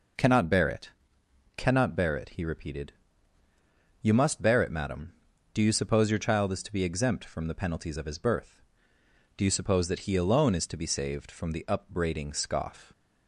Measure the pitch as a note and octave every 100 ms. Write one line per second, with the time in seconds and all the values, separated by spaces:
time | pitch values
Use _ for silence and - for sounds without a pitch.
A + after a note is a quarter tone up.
0 | _ - B2+ B2+ E2+ F#2+ D2+ - - _
1 | _ _ _ _ _ - C3 B2+ B2+ E2+
2 | E2+ C#2+ - - D#2+ D2+ D2+ C#2+ C#2+ _
3 | _ _ _ _ _ _ _ _ _ _
4 | G#2+ A2 C3+ - G2+ A#2+ D2+ D#2 C#2 C2+
5 | E2+ _ _ _ _ - G#2+ G#2+ G#2 A2
6 | G#2+ G#2+ - G#2+ G2+ F#2+ - G2+ F2+ F2
7 | B2 - - - D#2+ D#2 F2+ D#2+ E2+ D2+
8 | D2+ F2 A#2+ F#2+ - _ _ _ _ _
9 | _ _ _ - F#2+ - F2+ F#2 F2 F2
10 | - F#2+ F2 B2+ D3 F2 - D#2 D#2 -
11 | C#2 C#2+ - - E2+ D#2 - G2 - F2+
12 | E2 D#2 D2 - - C#2+ - - - _
13 | _ _